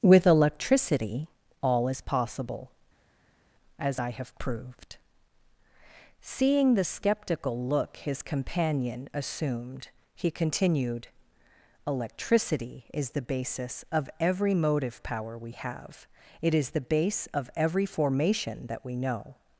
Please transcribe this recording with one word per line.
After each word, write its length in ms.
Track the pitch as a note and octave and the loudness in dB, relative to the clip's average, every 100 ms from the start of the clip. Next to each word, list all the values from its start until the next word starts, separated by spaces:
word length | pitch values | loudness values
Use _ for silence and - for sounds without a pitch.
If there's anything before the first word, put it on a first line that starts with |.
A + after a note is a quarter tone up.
"With 220 | F#3+ F#3 | 10 8
electricity, 1000 | F3+ D#3+ D3 - - C4+ - C#3+ G#2+ A#2 D#3 _ _ _ | 10 6 6 2 2 2 2 -2 0 -6 -8 _ _ _
all 260 | C3 B2 B2+ | 0 2 0
is 140 | C3+ | -4
possible; 720 | - C3+ A#2+ - A#2+ A2 - _ _ _ _ _ _ _ _ _ _ - | -2 -2 -2 -6 -8 -8 -12 _ _ _ _ _ _ _ _ _ _ -4
as 220 | C#3+ C3 | -4 -2
I 140 | B2 | -4
have 260 | A#2 - _ | -6 -10 _
proved." 580 | - A#2 B2+ - - - _ _ _ _ _ _ _ _ - - - _ | -2 -2 -6 -16 -20 -20 _ _ _ _ _ _ _ _ -20 -20 -20 _
Seeing 540 | - - C4+ C#4+ C4+ A3+ | -16 0 4 6 4 4
the 100 | F3+ | 2
skeptical 800 | - G3+ G#3 - D#3+ C3+ A#2+ B2 | 0 0 0 -2 -2 -2 -2 0
look 300 | D3 - - | 0 0 -6
his 240 | D3+ C#3 | -6 -6
companion 880 | - C#3+ C3 F3 D#3+ D3 B2 B2 C3+ | -4 -4 -2 -2 0 0 -2 -6 -8
assumed, 760 | D3 C#3 - D3 A#2+ A#2+ C3+ - _ _ - | -8 -8 -4 -4 -4 -6 -12 -16 _ _ -4
he 160 | F3 | -4
continued, 800 | - D#3+ - F#3 D#3 B2 A#2+ - _ _ _ _ _ _ _ - | 0 -2 2 2 2 0 -4 -10 _ _ _ _ _ _ _ -6
"Electricity 1000 | C3+ A2+ - - A3+ - D3 A#2 B2+ - | -4 -4 -8 2 2 2 -4 -4 -12 -8
is 160 | D3+ C#3 | -6 -4
the 120 | C#3+ | -6
basis 640 | A#2+ C3 B2+ - B2+ - - | -4 -4 -4 -8 -8 -10 -4
of 180 | D#3+ C3+ - | -4 -4 -2
every 320 | E3+ F#3 G3+ | -2 0 2
motive 500 | F#3+ D#3 D3+ C3+ - | 2 2 2 -2 -6
power 340 | - A#2 A2 A#2 | -8 -6 -6 -10
we 140 | A#2 | -12
have; 560 | A#2+ B2+ B2 - - - - - - | -8 -8 -8 -14 -18 -20 -20 -20 -2
it 120 | E3 | 2
is 160 | D#3 C#3 | 2 0
the 100 | D#3 | -4
base 460 | B2+ D#3 F3 - - | 0 2 2 -2 -6
of 160 | D3 B2+ - | -6 -6 -2
every 300 | D#3+ F3+ | 0 0
formation 840 | G3 - D3 C3+ E3 - - A2+ A#2+ | -2 0 2 2 2 0 -4 -8 -8
that 180 | A#2 | -8
we 120 | B2+ B2 | -6 -4
know." 400 | C3 A2+ A#2+ - _ | -2 -4 -8 -20 _